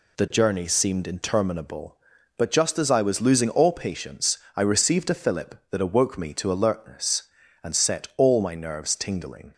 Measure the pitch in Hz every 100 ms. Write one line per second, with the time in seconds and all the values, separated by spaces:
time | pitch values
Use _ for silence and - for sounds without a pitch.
0 | _ - 98 - 110 95 87 - 101 92
1 | 87 90 - 110 95 85 73 78 76 _
2 | _ _ _ - 117 156 160 - 139 120
3 | 101 95 120 131 113 - 170 170 110 82
4 | - 69 - - - - 101 104 - 170
5 | - 175 123 87 73 - _ 95 95 110
6 | 131 - 80 73 101 92 110 104 - -
7 | - - - _ _ _ 85 82 - 87
8 | - - 131 120 95 82 80 76 76 -
9 | - 92 73 58 69